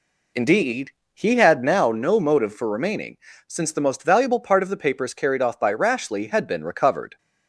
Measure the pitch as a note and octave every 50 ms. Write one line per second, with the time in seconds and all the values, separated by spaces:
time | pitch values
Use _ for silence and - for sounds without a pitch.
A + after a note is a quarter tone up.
0 | _ _ _ _ _ _ _ B2 A#2+ B2 F3 G#3+ E3+ C3 A#2 B2+ C#3 - _ _
1 | _ _ _ - - G#3 B3 A#3+ A3 E3 D#3+ C3 A#2+ C#3+ F3 G3+ D#3+ A#2 A2+ A2
2 | A#2+ D#3+ G#3 A3+ E3+ D3 D3+ C#3+ A2 G#2 G#2 - B2 A2 G#2 A2 D3+ G3+ G#3+ -
3 | C#2 A#1 - _ _ - - - _ _ - - E3 D#3 - D#3+ C#3+ C#3 B2+ -
4 | - D#3+ F#3 A3+ C4+ B3+ B3 A3+ - - G3 F#3+ F#3 F#3 G3 F#3+ - D3 C3 -
5 | C3 A#2 - - - C#3 C3+ C3 B2+ A#2+ A2+ _ A#2 G#2 G#2 A#2 F3 A3 C4 A#3+
6 | - - G#2+ G2+ G#2+ A2 - A3 - - F2+ D#2+ D2+ E2 - - D#3 C3+ F#2+ D2
7 | A1+ - - _ _ _ _ _ _